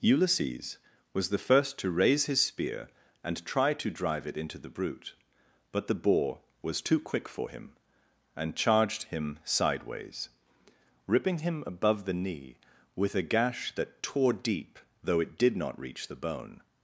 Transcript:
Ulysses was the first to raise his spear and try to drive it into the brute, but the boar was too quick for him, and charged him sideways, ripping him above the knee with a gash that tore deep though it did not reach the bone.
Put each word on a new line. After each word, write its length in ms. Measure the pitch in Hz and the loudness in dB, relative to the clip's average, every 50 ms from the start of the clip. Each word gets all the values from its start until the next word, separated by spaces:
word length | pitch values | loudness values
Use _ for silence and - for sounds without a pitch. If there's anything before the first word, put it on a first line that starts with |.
| - | 6
Ulysses 760 | 107 131 151 185 170 - - 76 65 62 64 - - - _ _ _ _ _ _ _ _ | 4 4 4 4 0 0 -2 -2 -4 -4 -8 -10 -12 -14 _ _ _ _ _ _ _ _
was 160 | 95 95 - | -4 2 4
the 80 | 101 | 2
first 400 | 98 - - 127 139 139 - - | 2 6 6 6 6 6 2 -8
to 140 | - - 95 | -4 -2 0
raise 340 | 85 85 95 117 139 147 - | 2 4 6 6 6 4 2
his 160 | - 139 131 | 0 2 0
spear 480 | - - - - 80 65 57 53 55 - _ _ _ _ _ _ | 0 0 0 -4 -4 -4 -4 -6 -10 -14 _ _ _ _ _ _
and 240 | - 87 87 - - | -6 -6 -6 -6 -6
try 280 | - - 139 131 147 151 | -2 0 2 2 2 0
to 180 | - - 107 | 0 -4 -6
drive 340 | 87 - 90 82 78 76 - | -4 -2 -2 -2 -2 -2 -4
it 120 | 76 - | -6 -6
into 200 | 76 82 78 - | -6 -6 -6 -8
the 120 | 78 71 69 | -10 -12 -12
brute, 440 | - - 95 82 67 - - - - _ _ _ _ _ _ _ _ _ _ _ - | -6 -4 -4 -4 -4 -8 -14 -20 -20 _ _ _ _ _ _ _ _ _ _ _ -4
but 160 | 104 101 - | -4 -2 -2
the 60 | 110 | -4
boar 440 | 87 90 101 95 80 71 67 64 - _ _ _ _ - | 0 4 4 4 4 2 0 -4 -8 _ _ _ _ -6
was 180 | 80 80 - | -6 -6 -4
too 200 | - - 160 156 | 0 0 0 0
quick 260 | - - - 117 - | 0 -4 -6 -6 -6
for 220 | - - - 62 | -8 -8 -8 -8
him, 260 | - - 58 52 - _ _ _ _ _ _ _ _ _ _ _ _ _ | -8 -8 -14 -14 -16 _ _ _ _ _ _ _ _ _ _ _ _ _
and 200 | 80 82 82 78 | -6 -6 -4 -4
charged 500 | - - 120 110 110 110 101 - - - | 0 2 4 6 6 4 2 -2 -10 -8
him 340 | - - 80 76 73 73 - | -8 -6 -4 -4 -6 -6 -8
sideways, 880 | _ - - - 95 78 71 64 58 58 57 53 52 52 50 - - - _ _ _ _ _ _ _ - _ _ _ _ _ _ _ | _ -4 -2 0 2 0 0 -2 -6 -10 -10 -10 -10 -12 -12 -14 -14 -14 _ _ _ _ _ _ _ -20 _ _ _ _ _ _ _
ripping 320 | - 104 123 123 190 180 156 | 2 2 4 4 2 -2 0
him 240 | 151 175 165 151 - | -2 -2 -4 -4 -6
above 400 | - 90 92 - 107 107 104 95 | -8 -4 2 2 2 2 2 0
the 80 | 98 87 | -2 -2
knee 440 | 90 92 98 85 71 67 65 64 _ _ _ _ _ _ _ _ | -2 -2 -4 -6 -8 -12 -16 -18 _ _ _ _ _ _ _ _
with 180 | - 101 98 - | -2 -2 0 0
a 80 | 98 87 | -2 0
gash 500 | 76 - 110 120 127 117 - - - - | 2 2 2 2 2 -2 -6 -10 -8 -4
that 280 | - 80 - _ _ - | -4 -6 -6 _ _ -12
tore 300 | - - 139 131 127 113 | -4 0 2 2 2 2
deep 460 | 95 - 123 104 78 - _ _ - _ _ _ _ | 2 -2 -2 -2 -2 -4 _ _ -20 _ _ _ _
though 200 | - 80 87 85 | -2 0 2 2
it 160 | 82 - 80 | 2 0 0
did 180 | - 120 123 110 | 2 2 4 4
not 240 | 92 78 67 55 - | 2 -4 -4 -6 -8
reach 300 | 67 65 - - - - | -12 -12 -10 -12 -12 -12
the 80 | - | -10
bone. 440 | 65 76 82 78 65 57 52 50 - _ _ _ _ | -8 -6 -6 -6 -6 -10 -12 -16 -20 _ _ _ _